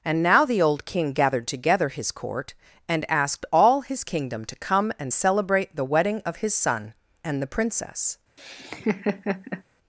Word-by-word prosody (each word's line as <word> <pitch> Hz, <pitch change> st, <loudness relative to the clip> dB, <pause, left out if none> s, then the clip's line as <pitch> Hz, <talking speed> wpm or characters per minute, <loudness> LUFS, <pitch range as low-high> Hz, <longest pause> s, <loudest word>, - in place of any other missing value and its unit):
And 160 Hz, +1 st, 0 dB
now 185 Hz, -, +7 dB
the 240 Hz, -9 st, 0 dB
old 150 Hz, -3 st, +2 dB
king 160 Hz, -7 st, -3 dB
gathered 135 Hz, -4 st, +1 dB
together 125 Hz, +1 st, +1 dB
his -, -, -3 dB
court, -, -, -8 dB, 0.3 s
and 165 Hz, -2 st, -2 dB
asked 140 Hz, -3 st, +1 dB
all 235 Hz, -, +7 dB
his 270 Hz, 0 st, -4 dB
kingdom 130 Hz, -, -5 dB
to -, -, -10 dB
come 200 Hz, +3 st, 0 dB
and 130 Hz, -4 st, -4 dB
celebrate 195 Hz, -, +2 dB
the 135 Hz, -4 st, -3 dB
wedding 170 Hz, +10 st, +1 dB
of 170 Hz, -1 st, -5 dB
his 215 Hz, -2 st, 0 dB
son 110 Hz, -1 st, +1 dB, 0.3 s
and 145 Hz, -3 st, -3 dB
the 140 Hz, -, -4 dB
princess. 225 Hz, -, -2 dB
160 Hz, 160 wpm, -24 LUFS, 140-200 Hz, 0.3 s, now